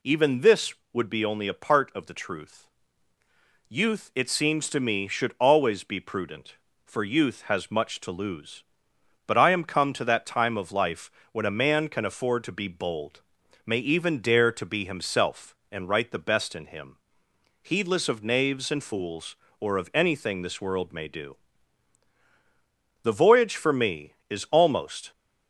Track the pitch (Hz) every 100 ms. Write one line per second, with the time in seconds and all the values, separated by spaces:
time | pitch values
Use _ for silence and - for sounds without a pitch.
0 | 127 151 151 123 185 208 - - _ 120
1 | 110 110 107 107 101 92 - 147 131 101
2 | - 87 - 82 76 - _ _ _ _
3 | _ _ _ _ _ _ _ 123 220 214
4 | - - 127 - 151 156 - 147 123 101
5 | 98 - 123 - 127 151 131 98 - 95
6 | - 101 80 76 - - _ _ _ 117
7 | 104 147 139 - - 101 - 107 - -
8 | - 90 101 80 73 - _ _ _ _
9 | _ _ - 113 156 185 165 147 143 -
10 | 120 117 - 120 117 110 90 98 90 82
11 | - _ _ 113 107 104 139 151 156 131
12 | 104 - 127 120 - 92 101 85 90 80
13 | 73 - _ _ _ _ - 117 127 165
14 | 170 147 107 117 117 - 90 107 95 92
15 | - - 92 - - _ _ 101 90 107
16 | 117 101 80 107 - 85 76 80 69 _
17 | _ _ _ _ _ _ - 185 180 180
18 | - 98 107 123 139 135 127 147 - 104
19 | 87 82 - - _ _ 104 98 87 147
20 | 175 143 110 95 87 - 98 95 90 82
21 | 78 80 71 - _ _ _ _ _ _
22 | _ _ _ _ _ _ _ _ _ _
23 | 117 104 180 247 226 - 160 135 110 78
24 | 73 _ _ 104 - 151 170 101 - -
25 | - _ _ _